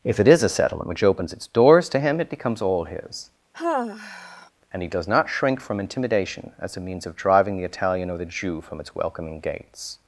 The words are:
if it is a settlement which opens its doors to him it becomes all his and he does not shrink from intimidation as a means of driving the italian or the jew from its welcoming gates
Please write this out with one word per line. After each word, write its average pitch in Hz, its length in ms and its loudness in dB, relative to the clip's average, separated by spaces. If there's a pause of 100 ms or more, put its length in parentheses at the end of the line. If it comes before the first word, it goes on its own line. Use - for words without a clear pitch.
if 117 160 0
it 101 80 6
is 156 140 10
a 104 80 2
settlement - 400 -2
which 87 140 -2
opens 92 280 2
its - 160 -14
doors 156 420 8
to 135 100 0
him 147 200 0
it 165 100 -4
becomes 117 320 -4
all 92 240 0
his - 440 -12 (1400)
and 92 100 -6
he 85 60 -6
does 85 180 -4
not 123 240 2
shrink 135 300 -2
from 104 180 -6
intimidation 104 720 -4 (100)
as - 160 -10
a 92 40 -10
means 92 260 -10
of 82 80 -10
driving 98 420 4
the 90 80 -4
italian 92 460 -4
or 87 80 -6
the 87 80 -6
jew 82 420 -8
from 78 120 -12
its - 160 -16
welcoming 80 420 -6
gates - 680 -10